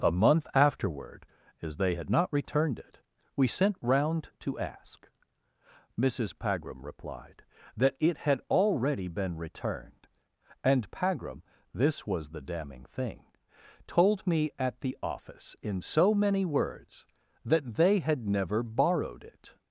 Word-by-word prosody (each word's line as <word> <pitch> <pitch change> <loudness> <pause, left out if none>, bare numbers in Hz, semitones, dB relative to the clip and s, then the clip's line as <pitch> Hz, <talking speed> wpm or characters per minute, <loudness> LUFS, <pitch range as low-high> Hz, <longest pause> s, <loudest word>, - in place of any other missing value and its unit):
A - - +5
month 115 - +5
afterward, 115 - +2 0.3
as 80 -2 -6
they 95 -2 +2
had 85 -1 -7
not 175 -1 +2
returned 145 -1 0
it, - - -20 0.3
we 135 -2 +4
sent 195 - +2
round 145 +6 +1
to - - -4
ask. - - -8 0.9
Missus 120 -2 0
Pagram 65 -1 -4
replied - - -12 0.3
that 135 +3 +3
it 160 0 +2
had 140 -3 +1
already 145 - +2
been 90 -1 -4
returned, 80 -1 -7 0.6
and 130 -5 +3
Pagram 185 0 -3 0.3
this 145 +1 0
was 85 -7 -3
the 80 0 -9
damning 70 -4 -8
thing - - -7 0.6
told 195 +3 +4
me 160 -4 +2
at 130 -1 -2
the 130 -1 -3
office - - -8
in 95 -3 -3
so 175 - +4
many 200 -1 +2
words 150 -5 -3 0.4
that 140 -8 +1
they 195 +5 +5
had 150 - -1
never 100 +3 0
borrowed 115 - 0
it. - - -19
135 Hz, 135 wpm, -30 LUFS, 95-160 Hz, 0.9 s, A